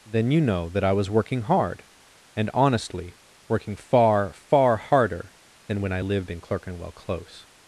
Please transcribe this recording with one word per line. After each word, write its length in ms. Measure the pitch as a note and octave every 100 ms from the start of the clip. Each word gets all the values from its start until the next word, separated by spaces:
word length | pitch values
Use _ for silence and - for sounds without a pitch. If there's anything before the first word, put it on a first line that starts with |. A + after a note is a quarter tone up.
'Then 260 | - A2+ A#2
you 100 | D#3
know 280 | C#3 F2+ E2+
that 140 | F#2+
I 100 | F#2+
was 160 | G2+ G2
working 340 | A2 - B2+
hard 420 | A2 F3+ F#2+ F#2 - _ - - _
and 140 | - G#2+
honestly, 680 | - C3+ A2+ - F2+ F2 - _ _ -
working 280 | A2+ -
far, 560 | G2+ - B2+ A2+ G#2 G2
far 460 | - - D3 B2+ A2
harder 580 | - C#3+ A2 F2 - - - _ -
than 140 | G2+
when 100 | G2
I 100 | F#2
lived 320 | F#2+ G2+ F2+
in 100 | E2+
Clerkenwell 500 | - G2 - F2 E2+
Close. 560 | - - E2+ E2+ - - _